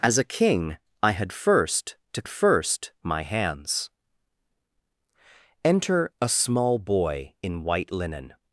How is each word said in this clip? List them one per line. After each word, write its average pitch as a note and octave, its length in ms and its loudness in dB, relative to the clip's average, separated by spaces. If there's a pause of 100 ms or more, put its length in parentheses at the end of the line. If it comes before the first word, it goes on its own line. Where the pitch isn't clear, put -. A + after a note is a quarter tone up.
As A#2 140 4
a C3 60 2
king, F2 540 0 (260)
I G#2+ 80 4
had F#2+ 200 -4
first - 640 0 (180)
to - 140 -6
first - 640 0 (100)
my D#2+ 220 -2
hands. D#2 680 -4 (1700)
Enter F3 480 2 (100)
a A#2+ 80 0
small B2 480 2
boy E2+ 640 0
in F2 240 -6
white E2+ 260 0
linen. D#2+ 440 -6 (180)